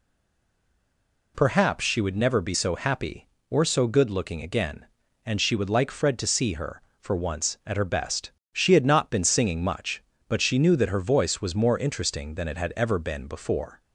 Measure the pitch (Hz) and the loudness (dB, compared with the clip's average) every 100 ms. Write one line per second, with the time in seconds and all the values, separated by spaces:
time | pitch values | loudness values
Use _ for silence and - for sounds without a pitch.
0 | _ _ _ _ _ _ _ _ _ _ | _ _ _ _ _ _ _ _ _ _
1 | _ _ _ - 135 - 180 - - - | _ _ _ 0 2 4 2 0 -2 0
2 | 98 95 123 120 87 87 98 85 139 135 | 0 2 2 2 0 -2 -2 -2 -2 -2
3 | - - _ _ _ 131 165 - 123 135 | -6 -10 _ _ _ 0 2 0 2 4
4 | 127 95 - 82 80 117 82 - - _ | 2 0 -4 -8 -4 -2 -4 -6 -18 _
5 | _ _ - 104 - 107 98 113 139 - | _ _ -6 -2 0 0 2 0 0 0
6 | 147 127 107 - 120 78 76 - _ _ | 0 0 -2 0 -2 -2 -8 -10 _ _
7 | - 92 87 76 - - - 98 95 87 | -4 -2 -2 -2 -6 -6 -6 -2 0 -2
8 | - - - _ _ - - 180 127 151 | -2 -6 -8 _ _ -2 4 6 6 2
9 | - 101 85 - 110 82 90 - - - | 2 -2 0 2 0 0 -2 -2 -8 -10
10 | _ _ _ 113 - 131 165 160 98 98 | _ _ _ -2 2 4 4 4 2 0
11 | 90 135 87 - 98 90 117 113 139 - | 2 2 2 -2 -4 0 2 2 0 -2
12 | 90 - 73 78 82 78 87 - 117 95 | -4 -4 -8 -6 -6 -4 -4 -2 0 0
13 | 80 73 67 80 - 80 - - _ | -2 -6 -8 -10 -2 -2 -4 -14 _